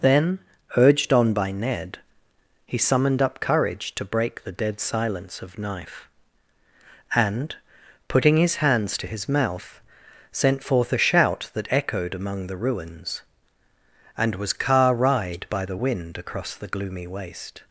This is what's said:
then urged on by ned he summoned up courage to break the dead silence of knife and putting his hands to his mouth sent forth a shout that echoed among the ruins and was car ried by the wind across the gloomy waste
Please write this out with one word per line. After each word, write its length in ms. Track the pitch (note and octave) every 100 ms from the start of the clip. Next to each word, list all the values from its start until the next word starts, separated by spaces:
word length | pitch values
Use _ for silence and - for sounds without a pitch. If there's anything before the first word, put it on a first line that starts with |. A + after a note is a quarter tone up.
then 380 | C3 C#3+ E3 F#3+ _ _ _ -
urged 360 | C3 C#3+ -
on 180 | B2+ A2+
by 180 | G#2 G2
ned 480 | G2 A#2 G2 F2+ - _ _ _ _ _ _
he 120 | _ A#2+
summoned 440 | - C3 C3+ C3
up 180 | C3+ -
courage 540 | - D#3 G#2 F#2 -
to 80 | -
break 380 | G2 A2+ A#2 -
the 80 | -
dead 300 | F#2 G#2+ G#2
silence 640 | - A2+ A2+ F#2 F#2 -
of 160 | F#2 G2
knife 520 | G#2 F#2 E2+ - - _ _ _ _ _ _ _ - - _
and 420 | B2+ G#2+ G#2+ D3+ - _ - - _ _
putting 300 | C3 C#3+ D#3
his 180 | E3+
hands 420 | - D3 A#2+ G#2 -
to 100 | F#2
his 200 | G#2+ -
mouth 540 | C#3+ A#2 F2+ - - _ - - - -
sent 320 | - C3+ C3+
forth 300 | - B2+ A#2+
a 40 | A#2+
shout 520 | - F3+ A#2 F2+ -
that 200 | A2 G#2
echoed 420 | C3+ - G2+ F2
among 320 | F#2 G2 G2 F#2
the 100 | F#2
ruins 680 | B2 G#2+ E2 E2 F2 - _ _ _ _ _ _ _ _ - -
and 200 | A2+ G2
was 160 | G2+
car 420 | - - C3+ B2+
ried 520 | A#2+ C3 B2+ F#2 F2 -
by 160 | G2+ F#2
the 100 |
wind 440 | F#2 B2+ G#2 E2 E2+
across 360 | - - -
the 120 | - G2+
gloomy 400 | G2 G2 F#2 F2
waste 560 | F#2+ F2+ E2 - - _